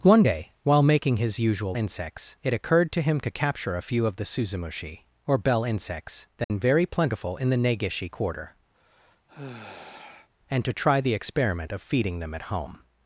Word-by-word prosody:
One 210 Hz, +3 st, +10 dB
day, -, -, +1 dB
while 145 Hz, 0 st, +6 dB
making 145 Hz, -3 st, +4 dB
his 115 Hz, 0 st, +1 dB
usual 105 Hz, -4 st, 0 dB
insects, 110 Hz, -5 st, -3 dB
it 130 Hz, -, -1 dB
occurred 165 Hz, +8 st, +3 dB
to 170 Hz, -, 0 dB
him 155 Hz, 0 st, +1 dB
to -, -, -4 dB
capture 140 Hz, -10 st, -2 dB
a 90 Hz, -, -5 dB
few 120 Hz, -2 st, 0 dB
of 105 Hz, -, -3 dB
the 105 Hz, -, -6 dB
suzumushi, 100 Hz, -, -2 dB, 0.2 s
or 135 Hz, -, +4 dB
bell 125 Hz, -4 st, +1 dB
insects, 110 Hz, -6 st, -3 dB
then 105 Hz, 0 st, -3 dB
very 140 Hz, -, +3 dB
plentiful 110 Hz, -, -2 dB
in 130 Hz, 0 st, 0 dB
the 125 Hz, -1 st, +2 dB
Negishi 95 Hz, -4 st, -3 dB
quarter, -, -, -6 dB, 2.0 s
and 130 Hz, -3 st, 0 dB
to 125 Hz, -, -1 dB
try 140 Hz, -2 st, +3 dB
the 130 Hz, -4 st, +1 dB
experiment 95 Hz, -, -1 dB
of 100 Hz, -, -7 dB
feeding 100 Hz, -, -1 dB
them 80 Hz, -1 st, -8 dB
at 80 Hz, -, -10 dB
home. -, -, -6 dB
120 Hz, 175 wpm, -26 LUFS, 100-140 Hz, 2.0 s, One